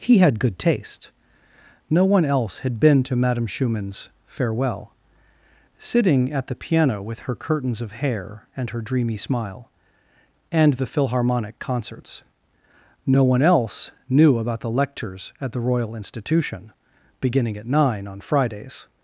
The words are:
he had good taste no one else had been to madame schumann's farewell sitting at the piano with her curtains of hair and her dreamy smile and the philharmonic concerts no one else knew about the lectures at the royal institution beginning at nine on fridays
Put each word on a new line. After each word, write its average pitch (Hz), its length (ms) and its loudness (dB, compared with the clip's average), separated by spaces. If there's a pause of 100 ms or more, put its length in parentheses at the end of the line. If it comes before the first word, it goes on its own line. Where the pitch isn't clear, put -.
he 240 160 6
had 147 220 4
good 110 180 0
taste - 540 -4 (760)
no 170 180 4
one 190 200 4
else 135 340 -2
had 123 200 -4
been 143 240 6
to 127 120 -2
madame 120 300 2
schumann's 110 640 -4 (160)
farewell 113 720 -4 (800)
sitting 147 560 2
at 135 140 -4
the 127 80 -4
piano 139 480 0
with 110 160 -8
her - 160 -6
curtains 127 460 -4
of 107 100 -6
hair 107 560 -6 (100)
and 123 140 -6
her 117 100 -6
dreamy 117 360 -2
smile 117 520 -6 (840)
and 156 220 4
the 127 140 -2
philharmonic 123 760 -2
concerts 120 640 -8 (840)
no 135 180 4
one 127 180 4
else 143 500 0 (160)
knew 135 300 6
about 113 240 -4
the 117 80 -4
lectures 113 680 -4
at 127 140 -6
the 123 80 -4
royal 120 340 -2
institution 107 760 -4 (480)
beginning 120 380 0
at 107 100 -12
nine 120 400 0
on 98 140 -12
fridays 123 640 -2 (180)